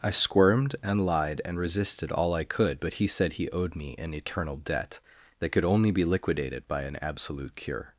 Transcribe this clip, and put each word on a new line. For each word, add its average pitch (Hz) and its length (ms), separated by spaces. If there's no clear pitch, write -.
I 110 60
squirmed 107 720
and 101 240
lied 76 400
and 87 140
resisted 87 520
all 85 220
I 82 100
could, 85 360
but 85 140
he 104 120
said 95 280
he - 180
owed 90 240
me 73 220
an 80 160
eternal 76 420
debt - 440
that 82 100
could 90 140
only 104 280
be 87 140
liquidated 73 640
by 71 160
an 71 180
absolute 71 540
cure. - 320